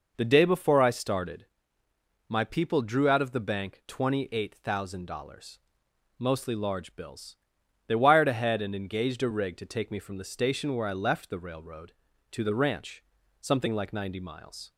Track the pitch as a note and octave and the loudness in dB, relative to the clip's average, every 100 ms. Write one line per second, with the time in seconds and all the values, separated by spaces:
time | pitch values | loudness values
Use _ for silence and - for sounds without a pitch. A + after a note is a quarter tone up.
0 | _ - A#2 C#3+ F3 F#3 - C#3 B2+ - | _ -4 6 8 8 4 4 6 6 2
1 | - G2 F2 F2 - _ _ _ _ _ | -2 -2 -2 -10 -16 _ _ _ _ _
2 | _ _ _ A2+ A2 D#3+ E3+ D#3+ A2 B2 | _ _ _ -2 0 -2 2 0 2 2
3 | C#3+ C#3 C3 B2 G2+ G#2 G2 - - - | 4 4 2 -2 -2 -4 -4 -10 -18 -2
4 | C3 C#3 C3 A2+ G#2 - - G2+ G2 F#2+ | 0 0 -2 -4 -6 -6 -4 -4 -4 -10
5 | F2 D#2 C#2+ - - - _ _ _ _ | -10 -12 -12 -18 -20 -20 _ _ _ _
6 | _ _ B2 C3 - A2 G2+ F#2+ E2 - | _ _ -2 -2 -2 -2 -2 -4 -8 -16
7 | D2+ - - - _ _ _ _ - A2+ | -16 -16 -20 -20 _ _ _ _ -2 4
8 | C3+ D#3+ D3 A2+ A#2 A2 G2+ G2 F#2+ G#2+ | 8 8 6 2 0 0 -2 -6 -4 -2
9 | B2+ B2 B2+ G#2+ G2 F2 F#2+ A2+ G#2 G2+ | -2 -2 -2 0 -4 -6 -8 -6 -6 -8
10 | - G2 F#2 - B2+ C3+ D3 B2 G#2+ F#2+ | -8 -12 -12 -2 -2 0 -2 -2 -2 -2
11 | G#2+ D3+ - F#2 F2 D#2+ D#2+ D#2+ E2+ _ | -2 -2 -4 -10 -8 -12 -14 -16 -18 _
12 | _ _ _ - G#2+ G#2+ C#3+ F2+ - - | _ _ _ -4 0 2 0 0 -10 -18
13 | _ _ _ _ - C3+ B2 G#2+ G2 G#2+ | _ _ _ _ -2 0 0 -2 -4 -6
14 | G2 F#2 F2+ D#2 - - - | -6 -6 -10 -14 -16 -18 -18